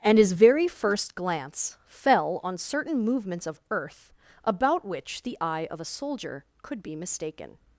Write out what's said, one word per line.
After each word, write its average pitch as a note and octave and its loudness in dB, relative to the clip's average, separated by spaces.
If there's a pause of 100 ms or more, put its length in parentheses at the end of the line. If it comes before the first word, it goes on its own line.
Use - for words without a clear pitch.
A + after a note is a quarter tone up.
And A3 6
his G3+ 6
very B3 6
first - -4
glance E3 -6
fell F3+ 2
on F#3 -6
certain D4 -2
movements G#3 -2
of D#3+ -8 (100)
earth - -8 (320)
about C4 0
which - -8
the B3 -8
eye D#3+ -2
of D#3+ -10
a E3 -10
soldier F3 -8 (160)
could A3+ -10
be D#3 -12
mistaken. D#3 -8 (180)